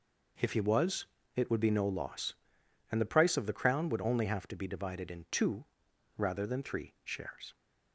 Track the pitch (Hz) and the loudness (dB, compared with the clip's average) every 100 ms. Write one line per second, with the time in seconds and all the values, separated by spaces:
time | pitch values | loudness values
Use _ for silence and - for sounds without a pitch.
0 | _ _ _ - 117 113 101 110 185 - | _ _ _ -2 0 2 4 4 2 -4
1 | - _ _ - 123 113 110 104 98 92 | -8 _ _ -2 0 2 4 4 2 0
2 | 67 - - - _ _ _ _ _ 113 | -4 -6 -10 -10 _ _ _ _ _ -2
3 | 110 156 175 - 104 104 127 139 165 110 | 4 6 6 2 -2 0 2 2 0 0
4 | 107 120 104 104 - 92 95 92 95 92 | 0 2 0 -2 -4 -6 -6 -4 -4 -4
5 | 87 85 82 - 202 104 - _ _ _ | -8 -10 -6 0 0 0 -10 _ _ _
6 | _ - 101 92 104 127 135 82 - _ | _ -2 -2 0 -2 -4 -4 -6 -6 _
7 | - - 82 - - _ _ _ _ | -12 -10 -10 -12 -20 _ _ _ _